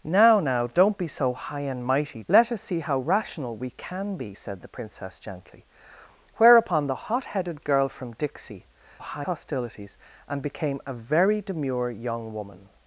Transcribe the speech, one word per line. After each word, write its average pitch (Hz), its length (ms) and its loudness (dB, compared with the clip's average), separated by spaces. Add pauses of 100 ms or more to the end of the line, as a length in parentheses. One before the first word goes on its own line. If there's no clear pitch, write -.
"Now, 208 360 6
now, 127 280 2
don't 190 300 4
be 175 100 -2
so 135 260 0
high 143 280 -8
and 131 240 -4
mighty. 131 420 0
Let 220 240 4
us 214 100 -4
see 165 180 -2
how 147 180 0
rational 139 580 -2
we 123 140 -6
can 196 460 -8
be," 107 200 -8
said 98 280 -8
the - 60 -16
Princess - 520 -10
gently. - 460 -12 (720)
Whereupon 220 500 6
the 131 80 0
hot 254 300 -4
headed 170 380 -4
girl 139 240 4
from 123 260 -8
Dixie - 520 -6 (320)
high - 280 -8
hostilities 123 760 -6 (300)
and 139 140 -4
became 139 440 -4
a 135 80 -6
very 165 480 2
demure 131 480 -2
young 113 420 -6
woman. 101 360 -10 (200)